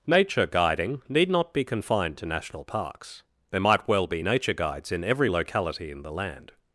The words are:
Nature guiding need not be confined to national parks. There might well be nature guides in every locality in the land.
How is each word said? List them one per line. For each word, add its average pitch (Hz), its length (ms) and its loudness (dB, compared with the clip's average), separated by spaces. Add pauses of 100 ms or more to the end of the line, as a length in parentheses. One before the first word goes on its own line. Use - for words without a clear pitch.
Nature 175 400 4
guiding 87 600 2
need 160 220 2
not 175 240 0
be 143 100 0
confined 101 540 -2
to - 80 -10
national 82 380 -6
parks. - 580 -8 (300)
There 95 80 -2
might 101 300 4
well 98 180 4
be 82 160 -2
nature 107 320 0
guides 76 380 -4
in 85 120 -2
every 127 240 2
locality 85 640 -2
in 71 120 -12
the 76 100 -10
land. 87 400 -8 (220)